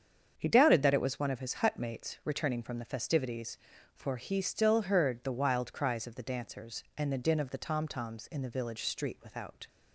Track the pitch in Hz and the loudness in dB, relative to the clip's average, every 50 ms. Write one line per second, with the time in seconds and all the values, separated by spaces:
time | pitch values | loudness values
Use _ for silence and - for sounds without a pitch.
0 | _ _ _ _ _ _ _ - - 156 151 240 294 320 208 143 139 143 143 131 | _ _ _ _ _ _ _ -4 0 6 8 8 10 10 8 8 6 4 4 4
1 | - 139 - - 147 139 135 120 131 123 - - - 220 - - 123 117 117 - | 2 0 -2 -2 -2 -2 -2 -4 -4 -8 -4 0 0 0 0 0 -6 -4 -6 -8
2 | - - - - _ 147 143 - - 139 123 120 117 - 120 120 117 - - 120 | -10 -12 -12 -6 _ -4 -4 -2 -2 -2 -2 -2 -4 -4 -6 -6 -4 -6 -6 -6
3 | - - 165 156 131 123 117 113 117 - - _ - - - - - _ _ - | -2 2 2 2 2 0 -4 -6 -8 -10 -12 _ -18 -20 -20 -20 -20 _ _ -6
4 | - 139 131 120 - - 196 196 185 - - - 220 214 220 226 196 180 202 185 | -4 -4 -4 -4 -4 -2 -2 -2 -2 -2 0 2 4 4 4 4 2 2 2 4
5 | 156 135 120 120 _ 135 123 120 143 135 127 123 123 - - - 151 131 120 117 | 4 2 0 -2 _ -4 -2 0 2 2 2 2 0 -4 -4 -2 0 0 0 -2
6 | - 120 113 - 123 - 127 123 117 - - - 107 117 - - - _ _ - | -6 -8 -10 -8 -6 -6 -6 -6 -6 -8 -12 -12 -12 -10 -12 -14 -14 _ _ -4
7 | 151 143 139 127 123 160 160 156 143 127 - 135 - - 156 156 156 151 - 135 | -2 -2 -2 0 2 2 2 2 0 -2 -6 -8 -6 -4 -4 -4 -4 -4 -6 -6
8 | 120 113 113 110 - - - 143 131 123 117 131 120 117 113 - - - - - | -6 -6 -8 -12 -12 -8 -6 -6 -6 -4 -4 -4 -4 -4 -6 -6 -6 -8 -6 -4
9 | 147 127 - _ - 110 - 120 104 - - _ - - _ _ _ _ | -4 -6 -6 _ -14 -12 -10 -10 -10 -10 -12 _ -20 -20 _ _ _ _